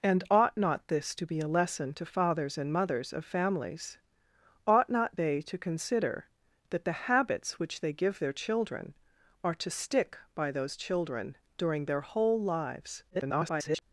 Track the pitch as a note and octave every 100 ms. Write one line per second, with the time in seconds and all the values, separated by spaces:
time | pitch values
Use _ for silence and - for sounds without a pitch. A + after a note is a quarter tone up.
0 | G3+ F#3 - G#3 A#3 - F#3+ D3 - D3+
1 | - - E3 D#3 D3+ E3 E3+ - C3+ C#3+
2 | E3+ F#3 F3 D#3+ C#3+ D#3 C#3+ E3 F#3 B2
3 | C3 D3+ - F3+ F#3 F3+ G#2 D#3+ - -
4 | _ _ _ _ _ _ - A3 - A#3+
5 | A3+ - D#3+ D3 - F3+ F3+ E3 - A#3
6 | D3+ - - _ _ _ _ F3 - E3
7 | - B3 C4 A#2 - - E3 - D#3+ D3
8 | F#3+ G3 C#3+ C#3 - A3+ A3 - - -
9 | _ _ _ _ F3 E3 F3+ - - C4
10 | - - - - D3 C#3 C#3 - - F3+
11 | E3 A#2+ G2 - _ - E3+ D3+ D3 C#3+
12 | C#3 A3 A3 A3+ G3+ E3 C#3 B2+ - -
13 | _ F3+ C3+ C#3 D#3+ D#3 D3+ D#3 _